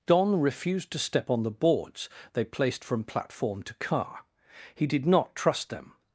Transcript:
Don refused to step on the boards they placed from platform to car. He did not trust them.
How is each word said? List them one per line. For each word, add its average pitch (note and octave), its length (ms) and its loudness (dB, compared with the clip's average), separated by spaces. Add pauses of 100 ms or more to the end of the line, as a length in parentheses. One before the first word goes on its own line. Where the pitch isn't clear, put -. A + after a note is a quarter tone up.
Don F#3+ 340 4
refused E3+ 520 0
to - 80 -6
step - 300 -2
on A#2 140 2
the A2 80 -2
boards A2+ 580 0 (240)
they A#2 100 0
placed - 400 -2
from A2+ 200 -2
platform - 600 -6
to - 120 -12
car. - 500 -4 (500)
He D3 120 0
did C#3 200 0
not F3 320 4
trust - 360 0
them. - 260 -12 (180)